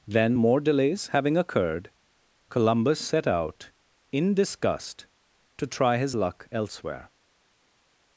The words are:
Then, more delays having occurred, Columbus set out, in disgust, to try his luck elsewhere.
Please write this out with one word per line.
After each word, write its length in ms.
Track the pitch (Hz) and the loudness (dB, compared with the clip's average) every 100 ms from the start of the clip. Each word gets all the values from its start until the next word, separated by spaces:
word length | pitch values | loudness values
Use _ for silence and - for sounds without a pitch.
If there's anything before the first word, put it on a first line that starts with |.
| - | 0
Then, 280 | 110 113 | 2 2
more 280 | 123 113 135 | 4 4 4
delays 480 | 147 143 139 196 - | 2 2 2 0 -2
having 280 | 143 139 160 | 0 2 0
occurred, 540 | 175 113 87 80 98 _ _ _ _ _ _ | 0 0 0 -2 -8 _ _ _ _ _ _
Columbus 520 | 123 110 117 117 151 | 2 2 4 2 0
set 260 | - 156 143 | -2 -2 0
out, 460 | 87 80 - - _ _ _ _ | -2 -2 -8 -20 _ _ _ _
in 200 | 135 185 | -2 0
disgust, 760 | 196 196 - 104 76 - - - _ _ _ _ - | 0 -2 0 -2 -2 -8 -16 -20 _ _ _ _ -10
to 100 | 139 | -8
try 300 | - 127 120 | 0 2 2
his 200 | 135 | 0
luck 340 | 120 92 - - | 0 -2 -4 -8
elsewhere. 600 | 117 104 - 80 67 - _ _ _ _ _ _ _ _ _ _ | -6 -6 -8 -10 -10 -16 _ _ _ _ _ _ _ _ _ _